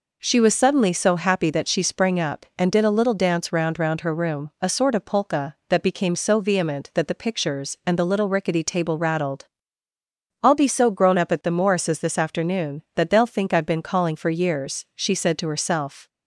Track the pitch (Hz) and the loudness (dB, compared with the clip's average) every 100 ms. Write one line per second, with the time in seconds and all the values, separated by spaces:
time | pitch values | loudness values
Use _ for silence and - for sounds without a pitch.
0 | _ _ - 240 220 - 262 285 202 175 | _ _ 0 4 4 4 2 4 2 2
1 | 196 175 180 185 160 160 - - 180 - | 0 2 0 0 0 0 -2 -2 -2 0
2 | 190 180 156 - - - 185 214 214 208 | 0 2 -2 -6 -14 -2 2 2 2 2
3 | 247 190 185 170 - 165 160 160 160 160 | 0 2 0 0 -2 -2 -2 -2 -2 -2
4 | 175 160 170 147 151 _ 185 - 269 220 | -4 -2 -2 -4 -8 _ -4 0 0 0
5 | - 202 202 151 143 - _ 175 190 - | -2 -2 -2 -4 -4 -12 _ 0 0 -2
6 | 185 175 - 214 196 196 160 143 - - | -2 -2 0 0 2 0 0 -4 -4 -4
7 | 147 180 226 - 160 139 139 - - 175 | -2 -4 -6 -4 -4 -4 -8 -8 -2 0
8 | 175 202 208 196 196 165 160 180 170 160 | 0 0 0 -2 0 -2 -2 -2 -2 -2
9 | 165 160 143 139 - _ _ _ _ _ | -2 -2 -4 -6 -14 _ _ _ _ _
10 | _ _ _ _ 247 294 277 - 240 190 | _ _ _ _ 2 4 2 2 0 4
11 | 185 180 170 170 170 170 196 175 - 156 | 4 4 2 -2 0 0 2 0 0 -2
12 | 165 - 160 - 165 190 151 143 _ - | -2 -2 -2 -2 -2 -2 -4 -8 _ -4
13 | 165 208 240 - 196 170 156 160 - 185 | 2 4 2 -2 0 0 0 -4 -2 0
14 | 170 156 170 160 180 147 139 - - - | 0 -2 -4 0 -2 -2 -6 -10 -12 -8
15 | - 185 175 165 160 151 - 165 139 - | -4 0 0 -2 -4 -4 -2 -2 -4 -10
16 | - _ | -20 _